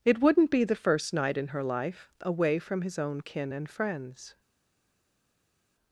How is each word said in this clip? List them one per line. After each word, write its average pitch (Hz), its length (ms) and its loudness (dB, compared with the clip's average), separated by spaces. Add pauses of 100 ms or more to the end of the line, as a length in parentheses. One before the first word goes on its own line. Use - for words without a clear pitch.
It 233 160 4
wouldn't 302 300 6
be 254 140 4
the 220 120 2
first - 380 0
night 139 240 0
in 139 120 -4
her 139 140 -6
life 131 460 -4 (120)
away 165 360 0
from 190 240 -6
his 180 160 -8
own 147 220 -6
kin 139 320 -8
and 147 180 -8
friends. 143 680 -8 (1600)